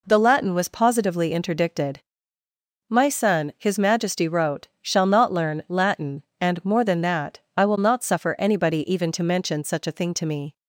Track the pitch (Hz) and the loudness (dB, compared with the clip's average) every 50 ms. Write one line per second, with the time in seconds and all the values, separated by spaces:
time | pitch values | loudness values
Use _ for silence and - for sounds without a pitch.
0 | _ - 214 214 220 233 269 277 - 196 175 175 175 - - - 226 240 240 240 | _ 4 4 4 6 4 4 4 2 0 0 -2 -2 -4 -2 2 2 2 2 2
1 | 202 190 175 170 170 160 165 170 175 - 165 156 170 170 _ - 143 139 139 - | -2 -2 -2 0 -2 -2 -2 -4 -4 -4 -2 -2 -2 -2 _ -4 -4 -4 -4 -10
2 | _ _ _ _ _ _ _ _ _ _ _ _ _ _ _ _ _ _ 220 240 | _ _ _ _ _ _ _ _ _ _ _ _ _ _ _ _ _ _ 2 2
3 | 277 285 277 - 240 208 180 160 147 147 - _ - 208 196 208 196 196 220 233 | 2 2 0 0 0 2 2 2 0 -4 -8 _ -2 -2 0 2 2 2 2 0
4 | - 190 - - 175 160 165 170 160 151 143 - - _ _ _ _ - - 202 | 0 -4 -2 -2 -2 -2 0 0 0 0 -2 -6 -10 _ _ _ _ 0 0 2
5 | 190 190 196 220 247 - 185 170 165 156 156 156 - - 175 185 185 202 185 - | 4 4 4 4 4 2 0 -2 -2 -2 -4 -6 -6 -4 -2 0 0 0 0 -2
6 | 151 143 139 143 _ _ _ _ 180 180 175 170 - 190 208 233 240 214 180 170 | -6 -8 -8 -10 _ _ _ _ -2 -2 -2 -2 -2 0 0 2 2 2 0 0
7 | 165 175 180 160 143 - - - _ _ _ - 196 208 208 202 196 214 247 247 | 0 -2 -2 -2 -4 -8 -12 -18 _ _ _ 0 2 2 2 2 2 2 2 0
8 | - - 185 165 - 170 - - 190 208 214 180 170 160 160 156 - - 185 175 | -2 -4 -4 -2 -2 -4 -4 0 0 0 2 2 2 0 0 -2 -2 -2 -2 0
9 | 180 165 160 - 175 170 175 185 185 - 160 151 147 - - 156 - 160 - - | 0 -2 -2 -2 -2 0 0 -2 -2 -2 -4 -4 -4 -4 -6 -4 -4 -6 -4 -4
10 | 180 175 170 - 170 156 151 143 139 143 _ _ _ | -4 -4 -2 -4 -4 -4 -4 -4 -6 -10 _ _ _